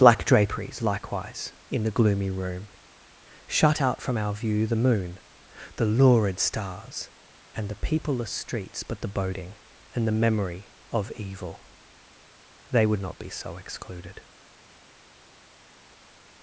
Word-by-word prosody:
Black 120 -2 +10
draperies, 105 -1 +3
likewise - - -3 0.2
in - - -1
the 110 -2 -1
gloomy 100 -4 +4
room, 95 +1 -5 0.8
shut 150 -1 +4
out 130 -2 +1
from 120 -3 -2
our 105 -1 -1
view 110 0 0
the 115 - 0
moon, 100 -7 +1 0.6
the 115 - +2
lurid 110 -5 +6
stars, 95 -4 -2 0.5
and 105 -2 -4
the 105 - -6
peopleless 135 -5 -2
streets - - -4
but - - -8
the 100 - -5
boding 95 0 -4 0.4
and 115 -2 +1
the - - +1
memory 105 -4 0 0.2
of 115 -2 -2
Evil, 95 -5 -9 1.1
they 115 -3 +6
would 105 -2 +1
not 95 -3 -7
be - - -9
so - - -7
excluded. 90 +1 -11
105 Hz, 130 wpm, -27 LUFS, 95-115 Hz, 1.1 s, Black